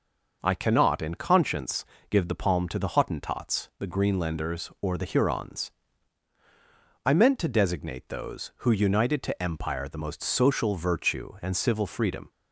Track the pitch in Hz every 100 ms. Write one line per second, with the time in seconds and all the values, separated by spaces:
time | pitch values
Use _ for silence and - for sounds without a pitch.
0 | _ _ _ _ - 92 113 117 113 71
1 | 78 82 - 180 - 76 64 - - _
2 | _ 104 87 - 101 90 87 101 95 -
3 | - 76 - - - - - _ 95 95
4 | 101 95 82 80 80 85 - - 95 90
5 | 90 143 95 55 50 - - _ _ _
6 | _ _ _ _ _ _ _ _ _ _
7 | - 160 247 262 151 110 95 85 82 64
8 | _ 62 57 57 - _ 120 107 101 104
9 | 123 143 - - 87 82 - 67 69 78
10 | 76 - - - 127 - 110 95 87 87
11 | - 67 57 - 92 92 - 107 101 -
12 | 107 85 - _ _